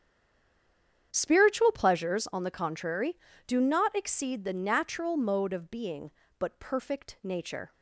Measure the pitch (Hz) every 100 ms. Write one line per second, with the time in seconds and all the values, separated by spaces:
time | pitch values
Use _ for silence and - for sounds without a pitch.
0 | _ _ _ _ _ _ _ _ _ _
1 | _ - - 339 415 - 453 - 196 170
2 | 165 202 - 185 180 - 165 160 170 170
3 | 285 349 - - - 247 262 320 403 403
4 | - - 269 254 190 185 190 240 330 -
5 | 339 330 220 196 196 180 165 233 220 147
6 | 151 _ _ _ 180 _ - 262 - 277
7 | - - 190 180 - 143 180 _